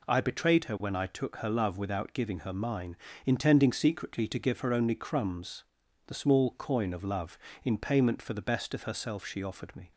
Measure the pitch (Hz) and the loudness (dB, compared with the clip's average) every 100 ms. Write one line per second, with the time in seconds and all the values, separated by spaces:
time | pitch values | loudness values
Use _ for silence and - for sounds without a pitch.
0 | - 127 127 - 165 170 - 107 101 95 | 2 2 2 0 2 2 2 -4 -2 -2
1 | 95 - 135 - 110 113 107 92 101 98 | -2 -4 -8 -4 -2 0 0 -2 -4 -4
2 | - - 110 87 - 92 117 104 90 85 | -4 -4 -4 -4 -6 -4 -4 -4 -8 -12
3 | - - - 127 151 147 135 - 147 165 | -16 -6 0 2 6 8 8 6 2 2
4 | - - 110 123 131 120 127 120 117 110 | -6 -4 -2 0 -2 -2 0 2 2 0
5 | - 147 101 90 - - _ _ _ _ | -2 -2 -2 -4 -10 -14 _ _ _ _
6 | - - 143 135 127 - - 127 95 87 | -14 -2 4 4 4 -2 -2 0 0 -2
7 | 98 98 85 - - - 127 107 - 139 | -4 -4 -4 -12 -20 -6 -2 0 2 4
8 | 123 113 - 104 101 117 - - - 107 | 4 2 -6 -6 -2 -4 -4 -6 -6 -6
9 | 123 101 - 98 95 - 90 - 90 | -6 -8 -6 -6 -6 -8 -14 -14 -18